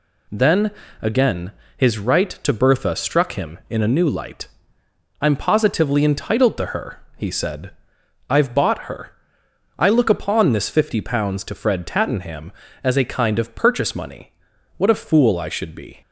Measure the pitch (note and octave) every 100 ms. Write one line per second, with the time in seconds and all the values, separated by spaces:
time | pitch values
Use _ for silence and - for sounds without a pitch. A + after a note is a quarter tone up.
0 | _ _ _ G2+ C3+ F#3 G#3 - - -
1 | A2 A2 C3+ F2 F2+ - - _ B2+ A2
2 | G#2 D#3 G3+ - - A2 C3 C3 F#2 E2+
3 | - E3+ F3+ - D#2+ E2 - A2+ G#2+ C#3+
4 | F3 F#2 B1 - - _ _ _ _ _
5 | _ _ D3+ C#3 - G#3+ G#3+ - D3 C#3+
6 | D3 C#3+ - A#3+ B3 - F#2 - - -
7 | - - G2+ - E2+ D2 F#2+ - _ _
8 | _ _ _ C#3+ C3 B2 F3 A3+ - -
9 | - _ _ _ _ _ _ - F#3 A#3
10 | A#3+ G3+ - A3 F3+ G#2+ - - C#3+ A2+
11 | - A#2+ G2+ G2 - G2+ A2 F#2 E2+ F#3+
12 | A3 G#2 F2 D#2 E2 - - - C3 B2+
13 | C3 - A2+ G#2+ A2+ - A#3 A#3+ - F2+
14 | D#2 C2+ - _ _ _ _ _ G#3 G#3
15 | - D#3 B2 F2 D#2+ - E2+ D2+ B1 -
16 | _